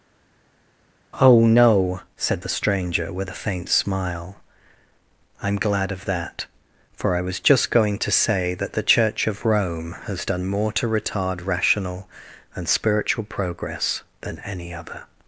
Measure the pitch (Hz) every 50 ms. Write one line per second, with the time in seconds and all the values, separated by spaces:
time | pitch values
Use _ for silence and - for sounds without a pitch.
0 | _ _ _ _ _ _ _ _ _ _ _ _ _ _ _ _ _ _ _ _
1 | _ _ - - 135 131 123 117 113 113 113 120 120 117 107 98 92 92 92 92
2 | - _ _ - - - 90 87 - - - - - 107 98 95 92 90 87 -
3 | 82 85 90 92 98 92 - - - 110 95 90 85 - - - - 101 98 95
4 | 92 90 87 85 85 92 95 - - _ _ _ _ - _ _ _ _ _ _
5 | _ _ _ _ _ _ _ - - 101 101 95 - 107 101 98 98 95 98 90
6 | - - 92 87 82 - - - - _ _ _ _ _ _ _ _ _ _ -
7 | - 101 90 87 90 92 92 - - - 139 123 - - - 120 107 104 104 98
8 | - 110 - - - - 104 95 90 90 90 92 98 - - 110 104 - - 120
9 | 113 - - - - - 101 - - 113 107 104 98 87 85 80 82 85 - -
10 | - - 98 87 - - 92 90 92 95 98 101 107 107 - - - 113 110 110
11 | - - - 104 95 92 92 87 92 92 90 90 - - - 104 95 90 92 92
12 | 95 _ - - - - - - _ _ - 95 87 - - - - 110 104 107
13 | - - - - 104 - - - 98 90 87 - - 85 85 85 - - - -
14 | - _ _ _ - 87 82 80 - 101 101 90 87 85 87 87 82 - - -
15 | - _ _ _ _